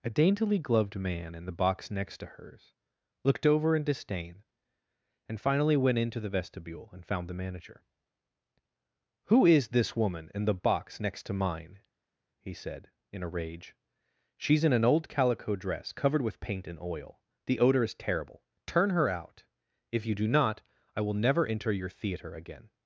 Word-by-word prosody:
A 115 - -3
daintily 200 - +3
gloved 115 - +1
man 85 -3 -5
in 85 +1 -12
the 95 - -6
box 95 +3 -1
next 100 -1 -5
to - - -9
hers - - -19 0.5
looked 135 +3 +2
over 155 +2 +5
in 155 - 0
disdain, 100 - -5 0.9
and 110 -1 -6
finally 145 +4 +3
went 130 -3 +3
into 115 0 -2
the 105 -2 -5
vestibule 90 -3 -6
and 90 0 -17
found 90 -4 -3
the 90 - -8
manager. 90 -1 -9 1.4
"Who 235 +1 +7
is 155 -8 +7
this 120 0 +1
woman 90 -8 -2
in 105 +1 -3
the 105 -1 +2
box 90 - -1
next - - -5
to - - -4
mine?" 95 -1 -4 0.6
he - - -10
said, - - -11 0.2
in 100 -2 -9
a 90 - -4
rage. 85 0 -8 0.6
"She's 150 +1 +3
in 155 - +5
an 115 -2 +4
old 155 +7 +4
calico 125 -6 +1
dress, 95 -1 -5
covered 145 +1 +1
with 110 -3 -4
paint 95 -3 -6
and 85 -2 -11
oil. 85 -1 -8 0.2
The 130 -2 0
odor 130 0 +6
is 110 - -4
terrible. - - -4 0.2
Turn 180 +4 +3
her 175 - +3
out. 90 -3 -7 0.5
If 115 -1 -2
you 110 - 0
do 105 +1 0
not, 120 -2 +2 0.3
I 105 - 0
will 105 0 -1
never 135 +10 +3
enter 110 0 -2
your 95 -3 -4
theatre 95 -1 -7
again." - - -14
110 Hz, 180 wpm, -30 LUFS, 95-135 Hz, 1.4 s, Who